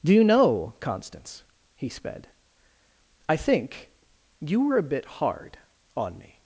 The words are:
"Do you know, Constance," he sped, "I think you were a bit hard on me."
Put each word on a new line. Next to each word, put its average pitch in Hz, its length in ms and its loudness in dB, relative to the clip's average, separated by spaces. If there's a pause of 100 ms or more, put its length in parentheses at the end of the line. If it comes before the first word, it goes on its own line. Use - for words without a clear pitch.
"Do 170 100 4
you 220 100 8
know, 170 560 4
Constance," - 640 -10 (320)
he 131 140 -8
sped, - 380 -12 (1000)
"I 156 80 2
think - 540 0 (480)
you 196 260 0
were 277 120 2
a 196 60 2
bit 139 220 -6
hard - 520 -6 (380)
on 92 220 -6
me." - 280 -20